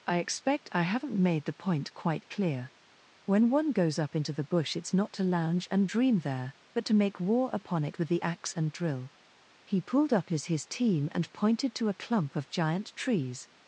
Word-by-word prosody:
"I 175 - +2
expect 270 - -1
I 175 - +2
haven't 220 - 0
made 165 -5 +3
the 160 - -3
point 170 -3 -3
quite 165 -3 -3
clear. 145 -10 -2 0.5
When 215 +4 +5
one 295 +2 +3
goes 170 - +2
up 155 0 -2
into 155 0 -1
the 150 - -3
bush 155 0 0
it's 180 - -6
not 200 +3 +2
to 195 - -2
lounge 175 0 +1
and 195 0 +3
dream 225 +2 +3
there, 135 -2 -5 0.2
but 235 -1 -1
to 220 - +3
make 200 -3 +3
war 230 +8 +2
upon 175 -5 -2
it 145 - -5
with 170 -3 -1
the 175 0 +1
axe 170 +2 -3
and 155 -3 -1
drill." 145 -5 -4 0.5
He 195 -3 0
pulled 285 - +2
up 190 -6 +2
his 150 -5 -1
his 160 -5 -2
team 180 -12 +1
and 170 -3 -2
pointed 230 +4 +1
to 225 -3 +1
a 195 - -5
clump 205 -12 -1
of 145 -3 -4
giant 175 +4 -1
trees. 135 - -2
175 Hz, 210 wpm, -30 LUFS, 155-215 Hz, 0.5 s, When